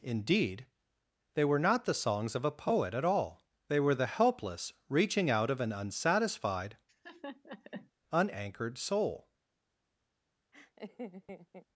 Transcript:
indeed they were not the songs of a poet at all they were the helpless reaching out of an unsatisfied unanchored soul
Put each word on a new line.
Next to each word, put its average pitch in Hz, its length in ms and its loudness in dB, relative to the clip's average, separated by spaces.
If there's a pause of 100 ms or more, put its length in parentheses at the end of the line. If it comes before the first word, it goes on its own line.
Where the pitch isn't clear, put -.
indeed 113 640 0 (640)
they 151 120 2
were 143 140 4
not 196 260 2
the 175 80 0
songs 110 420 -2
of 127 80 -2
a 147 80 0
poet 143 420 0
at 131 120 -2
all 170 360 0 (260)
they 147 120 2
were 143 160 4
the 127 120 0
helpless 220 680 0 (160)
reaching 175 400 2
out 113 200 4
of 131 120 -2
an 113 100 0
unsatisfied 104 1040 -2 (1300)
unanchored 120 680 -2
soul 196 520 -4 (2500)